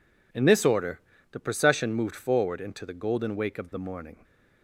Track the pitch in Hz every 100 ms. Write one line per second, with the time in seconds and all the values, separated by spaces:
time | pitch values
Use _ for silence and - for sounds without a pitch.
0 | _ _ _ 113 139 208 147 107 87 82
1 | _ _ _ - - 113 147 143 117 113
2 | 110 - - 127 95 87 101 - 90 90
3 | 107 117 113 101 107 - 90 95 92 90
4 | 78 - - _ _ _